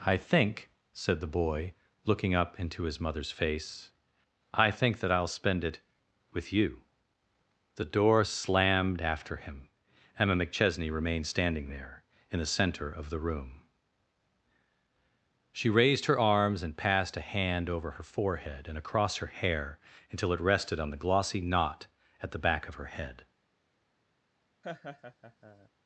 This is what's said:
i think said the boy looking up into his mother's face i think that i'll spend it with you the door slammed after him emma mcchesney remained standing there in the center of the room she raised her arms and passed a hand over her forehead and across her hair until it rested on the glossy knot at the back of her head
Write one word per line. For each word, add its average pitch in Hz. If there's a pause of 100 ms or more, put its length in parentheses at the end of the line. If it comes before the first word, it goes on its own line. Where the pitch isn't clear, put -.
i 95
think 110 (220)
said 87
the 78
boy 80 (320)
looking 101
up 87
into 85
his 80
mother's 78
face - (600)
i 107
think 117
that 92
i'll 90
spend 92
it 80 (520)
with -
you 92 (920)
the -
door 107
slammed 95
after 80
him 69 (480)
emma 98
mcchesney 87
remained 80
standing 80
there 69 (260)
in 87
the 80
center 85
of 76
the 80
room 71 (1800)
she -
raised 123
her 135
arms 104
and 78
passed 95
a 80
hand 90
over 82
her 87
forehead 80
and 78
across 101
her 82
hair 76 (320)
until 90
it 85
rested 90
on 76
the 76
glossy 95
knot 87 (340)
at -
the -
back 78
of 73
her 73
head 65 (2500)